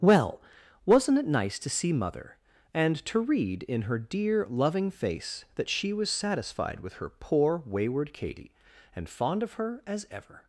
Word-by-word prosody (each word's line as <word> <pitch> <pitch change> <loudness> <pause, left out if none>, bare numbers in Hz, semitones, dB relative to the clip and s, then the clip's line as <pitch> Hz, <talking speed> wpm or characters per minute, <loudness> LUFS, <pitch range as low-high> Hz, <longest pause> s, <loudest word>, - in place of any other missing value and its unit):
Well! 205 +3 +7 0.4
wasn't 270 +1 +7
it 290 - -2
nice 100 -9 +1
to 140 - -6
see 175 +5 +1
mother, 105 - -4 0.4
and 160 0 +3
to 225 - +1
read 225 - 0
in 120 -3 -2
her 115 +2 -2
dear, 210 - 0
loving 155 +11 +1
face 195 0 -5
that - - -3
she 200 0 0
was 210 -1 0
satisfied 205 0 -2
with - - -11
her - - -9
poor, 155 +2 +2
wayward 120 +8 -1
Katy, - - -9 0.4
and - - -8
fond 195 +8 -1
of 230 -1 -5
her 230 +4 -5
as 205 0 -6
ever! - - -14
175 Hz, 170 wpm, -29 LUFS, 130-210 Hz, 0.4 s, Well